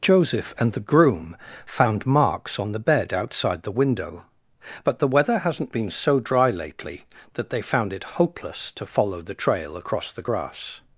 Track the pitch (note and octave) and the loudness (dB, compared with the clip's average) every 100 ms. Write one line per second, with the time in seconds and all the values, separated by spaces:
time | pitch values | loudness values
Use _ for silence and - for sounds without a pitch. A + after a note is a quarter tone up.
0 | - F#3+ D#3 A2 - - A#2 G#2 G#2 D3+ | 6 4 4 -2 -6 -2 0 0 2 6
1 | D#3 F2 E2 - - - - - B2 G#2 | 6 4 -8 -16 -18 -18 -16 2 4 4
2 | C3 C#3+ A#2 F2+ - - G#2 G#2+ A#2+ C#3+ | 2 4 4 0 -6 -6 -4 -2 2 2
3 | F#2 F#2 A2 - A2 F2 - G2+ C#3 A#2 | 2 -2 -2 -2 -2 -2 -4 0 2 0
4 | D#2+ E2+ - _ _ _ - - - C3+ | -4 -10 -18 _ _ _ -20 -2 -2 0
5 | C#3 C#3 C#3+ A#3 F3 - C#3 - G#2 - | 2 4 2 0 0 -2 -4 -2 -4 -2
6 | - C#3 A2+ B2+ B2+ F#2 D#2 - D#2+ D#2 | 2 2 2 4 4 2 -8 -10 -12 -14
7 | _ - - - A2+ B2 - C3 G#2 F#2+ | _ -20 -12 -8 -4 -6 0 0 0 -6
8 | - - F3 - D#2 - - - G2+ - | -10 0 0 0 -12 -12 -14 -12 -2 0
9 | G#2 F2+ E2 G2 - G2 D2+ E2+ - G#2 | 0 -2 -10 -2 0 0 -4 -10 -4 -4
10 | - - F2+ G#2 C#2+ - - - _ | -4 -8 -4 -4 -4 -10 -14 -16 _